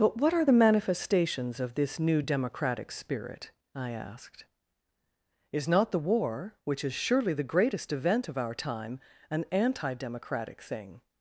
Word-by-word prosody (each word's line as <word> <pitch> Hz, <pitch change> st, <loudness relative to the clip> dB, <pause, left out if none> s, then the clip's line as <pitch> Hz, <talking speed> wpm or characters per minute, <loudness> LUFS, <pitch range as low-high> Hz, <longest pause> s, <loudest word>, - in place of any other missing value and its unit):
"But 215 Hz, +2 st, +4 dB
what 305 Hz, +6 st, +4 dB
are 330 Hz, -2 st, +3 dB
the 250 Hz, -5 st, +8 dB
manifestations 180 Hz, -, +3 dB
of 125 Hz, -2 st, -3 dB
this 145 Hz, +2 st, -1 dB
new 160 Hz, -1 st, +3 dB
democratic 130 Hz, -4 st, -2 dB
spirit?" -, -, -7 dB, 0.2 s
I 125 Hz, -3 st, -5 dB
asked. 110 Hz, -, -12 dB, 1.1 s
"Is 150 Hz, +1 st, -3 dB
not 190 Hz, +6 st, +4 dB
the 180 Hz, -, +1 dB
war, 195 Hz, -, -1 dB
which 145 Hz, 0 st, -2 dB
is 135 Hz, -, -2 dB
surely 245 Hz, -, +2 dB
the 145 Hz, -2 st, -4 dB
greatest 190 Hz, +4 st, +2 dB
event 175 Hz, -, +1 dB
of 145 Hz, -, -8 dB
our 120 Hz, -3 st, -2 dB
time, 115 Hz, +2 st, -6 dB, 0.3 s
an 160 Hz, +1 st, -2 dB
anti 190 Hz, -, +1 dB
democratic 120 Hz, -1 st, -7 dB
thing -, -, -10 dB
155 Hz, 155 wpm, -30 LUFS, 130-210 Hz, 1.1 s, the